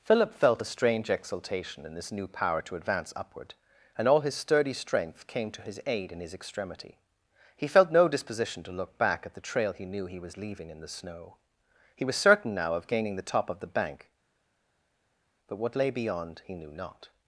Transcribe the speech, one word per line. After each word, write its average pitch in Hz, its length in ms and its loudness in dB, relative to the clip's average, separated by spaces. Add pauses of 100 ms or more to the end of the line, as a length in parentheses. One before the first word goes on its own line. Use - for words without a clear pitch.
Philip 220 300 4
felt 117 300 2
a 107 40 -6
strange 113 440 0
exultation 92 760 -4
in 80 80 -10
this 85 180 -10
new 98 140 -4
power 85 360 -2
to - 160 -10
advance 95 400 -4
upward, - 360 -12 (440)
and 113 100 2
all 147 140 6
his 143 120 -2
sturdy 147 380 2
strength - 560 -4
came 110 240 -4
to 107 100 -14
his 101 240 -10
aid 98 280 -2
in 87 80 -10
his 85 120 -10
extremity. - 640 -10 (580)
He 147 100 -4
felt 185 240 8
no 170 160 8
disposition 113 560 -2
to 92 80 -10
look 92 260 -6
back 95 280 2
at 85 80 -12
the 92 80 -14
trail 107 320 -2
he 98 120 -10
knew 95 200 -6
he 90 140 -10
was 87 180 -12
leaving 95 320 -10
in 78 100 -14
the 80 80 -12
snow. 85 480 -12 (600)
He 135 100 -2
was 127 100 -2
certain 202 380 6
now 85 220 0
of 87 100 -4
gaining 110 300 0
the 95 80 -6
top - 260 0
of 87 100 -6
the - 60 -8
bank, 82 440 -4 (1400)
but 101 100 -6
what 113 160 -2
lay 135 160 2
beyond 92 540 -4
he 95 100 -10
knew 78 160 -12
not. 82 380 -12 (180)